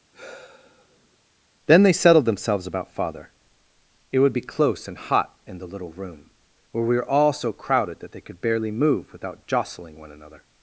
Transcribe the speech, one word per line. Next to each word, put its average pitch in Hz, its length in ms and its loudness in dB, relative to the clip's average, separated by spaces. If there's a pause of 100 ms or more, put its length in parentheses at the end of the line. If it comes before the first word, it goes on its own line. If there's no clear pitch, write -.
(1600)
Then 180 180 8
they 196 100 6
settled 165 320 6
themselves 104 420 0
about 90 260 -6
father. 78 380 -6 (800)
It 131 80 2
would 135 140 4
be 117 80 -2
close - 460 -2
and 92 100 -12
hot - 380 -2 (120)
in 92 120 -12
the 92 60 -10
little 90 260 -10
room, 82 380 -12 (420)
where 117 120 -2
we 120 120 2
were 120 140 -2
all 147 240 4
so 123 180 -6
crowded 101 480 -2
that - 120 -14
they 95 100 -14
could 92 200 -16
barely 113 300 -2
move 113 400 0
without - 360 -12
jostling 87 500 -4
one 78 140 -16
another. 76 320 -20 (180)